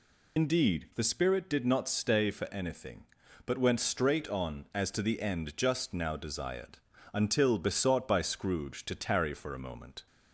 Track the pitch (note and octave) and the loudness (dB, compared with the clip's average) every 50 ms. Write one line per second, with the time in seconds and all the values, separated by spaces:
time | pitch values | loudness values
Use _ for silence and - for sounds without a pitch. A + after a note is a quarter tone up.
0 | _ _ _ _ _ _ _ D#3+ D#3+ C#3 D#3+ E3+ D3+ G#2+ E2+ D2+ - - _ - | _ _ _ _ _ _ _ 0 2 4 4 4 4 4 4 2 -2 -6 _ -4
1 | A2+ - - - F3 F#3 F#3+ F#3+ F#3 - D3 C#3 B2 B2 B2+ C3 G2+ - - - | -2 -2 0 2 2 2 2 2 0 0 -2 0 2 2 2 2 0 -2 -6 -4
2 | - - A2+ G#2+ G#2+ G#2 G2 - - - - G2+ F#2 E2+ D#2+ - - C2+ A#1 G1+ | 0 2 2 4 4 2 -2 -4 -8 -8 -6 -6 -6 -6 -6 -8 -12 -14 -14 -14
3 | - _ _ _ _ - - - - - B2 C3 B2+ B2 A#2+ A#2 - - - - | -20 _ _ _ _ -20 -20 -14 -4 -4 0 4 4 4 4 4 0 -4 0 2
4 | B2 C3+ D3+ D#3+ - - G#2 F#2+ F2+ D#2+ D2+ C#2+ C#2+ _ - G2+ G2 F2+ - - | 2 2 2 2 -2 -2 -2 -2 -2 -2 -4 -8 -12 _ -4 -2 -2 -2 -2 -2
5 | G2 A2+ A2+ - G2+ G#2 F#2 E2+ D#2+ D2+ D2 - B2 B2+ B2+ - - - - F2 | 0 0 0 0 -2 -2 -2 -2 -4 -4 -2 0 0 0 0 0 -6 -6 -4 -2
6 | E2+ D#2 D#2 C#2+ - D2+ C#2 D2 C#2 B1+ B1+ A#1+ A#1 - - _ _ _ _ - | -2 -2 -2 -4 -6 -8 -6 -6 -6 -6 -6 -8 -12 -14 -20 _ _ _ _ -20
7 | - - - G#2 G#2+ G#2 - D3 C#3 C3 A#2 F#2+ E2 G2+ - - - C3 C3 B2+ | -20 -6 0 0 0 2 4 4 4 4 4 4 2 0 0 2 2 2 2 2
8 | - - G#2 F2+ E2 - - - - F#2+ F2+ E2 C#2+ C2+ - - - - F2+ - | 2 2 2 2 2 -2 -6 -4 -2 0 0 0 -2 -6 -10 -10 -8 -8 -8 -6
9 | - - G#2+ F#2 E2 D2+ C#2+ - - D2+ C2+ C2 B1+ B1+ A#1+ A1+ A#1+ B1 - - | -2 0 2 2 2 0 -2 -6 -8 -8 -8 -8 -8 -10 -10 -12 -14 -16 -18 -18
10 | - _ _ _ _ _ | -20 _ _ _ _ _